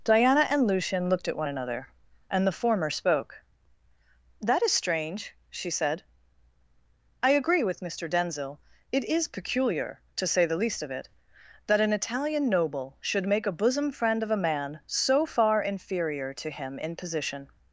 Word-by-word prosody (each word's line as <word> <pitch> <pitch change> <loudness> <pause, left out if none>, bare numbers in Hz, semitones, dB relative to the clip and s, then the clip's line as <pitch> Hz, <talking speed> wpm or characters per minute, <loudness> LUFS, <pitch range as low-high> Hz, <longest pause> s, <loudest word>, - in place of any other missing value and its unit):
Diana 255 +7 +6
and 285 -2 +4
Lucian 185 -2 0
looked 185 -1 +1
at - - -2
one 155 -1 -2
another, 125 -4 -5 0.4
and 190 +1 +2
the 190 - +2
former 215 -9 +1
spoke: 145 - 0 1.0
"That - - +2
is 460 - +4
strange," 170 +3 0 0.2
she 175 - -6
said. 155 +1 -1 1.2
"I 260 +2 +5
agree 290 +1 +4
with 185 -1 -3
Mister 170 -1 -6
Denzil, 150 -4 -2 0.3
it 270 - +2
is 325 0 +1
peculiar, 250 +7 -2
to 185 - -1
say 175 0 +4
the 165 - -1
least 220 +5 -1
of - - -6
it, - - -7 0.6
that 210 0 +4
an 215 0 +3
Italian 270 +7 0
noble 145 - -1
should 195 -2 0
make 205 +2 +1
a 190 -5 -2
bosom 275 +7 +2
friend 225 -3 0
of 220 - -3
a 210 -4 +1
man 150 -2 -1
so 280 +4 +3
far 215 -5 +3
inferior 165 -8 -3
to 155 +3 -7
him 135 -2 -8
in 165 +2 -5
position. 150 -5 -5
190 Hz, 165 wpm, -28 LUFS, 155-230 Hz, 1.2 s, Diana